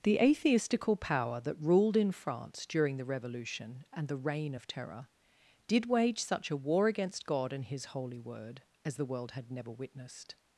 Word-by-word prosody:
The 210 Hz, -1 st, +5 dB
atheistical 240 Hz, -4 st, +5 dB
power 120 Hz, -, -1 dB
that 150 Hz, +5 st, -5 dB
ruled 185 Hz, +8 st, +6 dB
in 210 Hz, -3 st, +5 dB
France 150 Hz, -8 st, -7 dB
during 150 Hz, -4 st, +1 dB
the 130 Hz, -, -7 dB
Revolution 125 Hz, -1 st, -7 dB
and 160 Hz, -3 st, -5 dB
the 145 Hz, -, -3 dB
Reign 150 Hz, 0 st, -3 dB
of 120 Hz, -3 st, -11 dB
Terror, -, -, -9 dB, 0.6 s
did 235 Hz, +2 st, +3 dB
wage 235 Hz, -2 st, +3 dB
such 185 Hz, -, -1 dB
a 150 Hz, -, -1 dB
war 160 Hz, +9 st, +3 dB
against 200 Hz, -4 st, -1 dB
God 135 Hz, -4 st, -1 dB
and 135 Hz, -1 st, -6 dB
His 140 Hz, +1 st, -7 dB
holy 125 Hz, -2 st, -8 dB
word 120 Hz, +2 st, -13 dB, 0.2 s
as 150 Hz, -4 st, -4 dB
the 145 Hz, -, -2 dB
world 125 Hz, -3 st, -6 dB
had 130 Hz, -2 st, -11 dB
never 125 Hz, -2 st, -9 dB
witnessed. 130 Hz, +1 st, -13 dB
140 Hz, 180 wpm, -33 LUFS, 125-195 Hz, 0.6 s, ruled